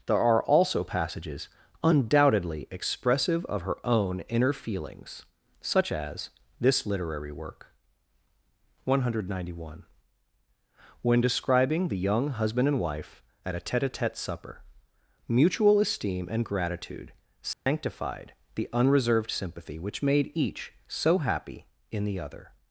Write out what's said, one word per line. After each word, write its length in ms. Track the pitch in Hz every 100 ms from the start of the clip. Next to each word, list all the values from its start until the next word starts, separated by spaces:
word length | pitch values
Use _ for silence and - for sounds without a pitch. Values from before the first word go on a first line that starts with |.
| -
There 100 | 104
are 260 | 117 113
also 400 | - 156 185 98
passages 640 | 92 90 82 - 82 73 - _ _ _
undoubtedly 840 | 160 151 113 147 143 110 87 78 -
expressive 760 | 92 - - 123 139 - 165
of 160 | - 101
her 220 | 92 -
own 360 | - 113 98 92
inner 320 | - 117 127
feelings 720 | 139 - 95 73 50 - - - _ _ _
such 280 | - 185 -
as 400 | 78 73 - - _ _ _
this 280 | 120 131 107
LITERARY 440 | 98 85 76 73
WORK. 360 | 73 78 - - _ _ _ _ _ _ _ _ _ _ _
One 180 | - 135
hundred 280 | 123 110 92
ninety 360 | 95 87 82
one 180 | 80 80 - _ _ _ _ _ _ _ _ _ - -
when 180 | 120 120
describing 640 | 123 - - 127 131 160 180
the 100 | 98
young 320 | 95 110 147
husband 380 | 113 110 120 139
and 120 | 139
wife 440 | 82 76 - - _ _
at 100 | -
a 40 | 87
tete 240 | - 123
a 60 | 131
tete 280 | - 117 -
supper: 460 | - 85 - - - - _ _ _ _ -
Mutual 520 | 120 165 - 208 208
esteem 480 | 208 - 104 92 90
and 140 | 113
gratitude 680 | 117 98 85 85 - - - - _ _
sanctified 880 | - - 131 151 113 - 73 52 50 _ _
the 140 | - -
unreserved 560 | 120 127 139 120 113 110
sympathy 480 | - 90 85 - 80
which 260 | 92 -
made 280 | 139 143 139
each 400 | 170 120 - - _ _
so 320 | - 156 180
happy 480 | 131 78 - 64 - _ _
in 140 | 107
the 140 | 104 95
other. 320 | 73 - - _ _